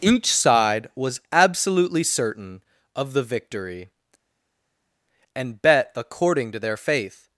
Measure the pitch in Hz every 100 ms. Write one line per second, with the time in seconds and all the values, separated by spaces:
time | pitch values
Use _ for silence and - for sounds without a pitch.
0 | 185 240 - - 147 117 107 107 117 -
1 | 131 123 _ 165 185 175 196 185 180 170
2 | 160 - 113 107 95 92 _ _ _ -
3 | 139 135 120 120 _ 107 92 90 92 _
4 | _ _ _ _ _ _ _ _ _ _
5 | _ _ _ 131 127 107 156 147 - 123
6 | 117 - 175 156 113 107 110 107 - 143
7 | 98 - _